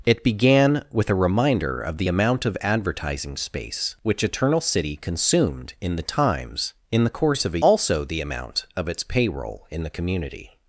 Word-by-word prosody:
It 115 -1 +3
began 135 +5 +5
with 110 -2 0
a 100 - +3
reminder 95 - +2
of 80 -1 -6
the 90 +1 -1
amount 110 +8 +2
of 115 -5 -1
advertising 80 -9 -3
space - - -4
which - - 0
Eternal 150 +5 +1
City 75 - 0
consumed 75 -5 +1
in 90 -1 -3
the 85 - -5
"Times" 60 -5 -1 0.2
in 115 0 +3
the 115 - +3
course 145 +2 +1
of - - -3
a 85 - -2
also 75 - +4
the 80 +1 -5
amount 65 -4 -5
of - - -4
its - - -4
payroll 120 -7 -2
in 80 +2 -6
the 80 - -8
community. 90 +2 -6
95 Hz, 180 wpm, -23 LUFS, 80-120 Hz, 0.2 s, began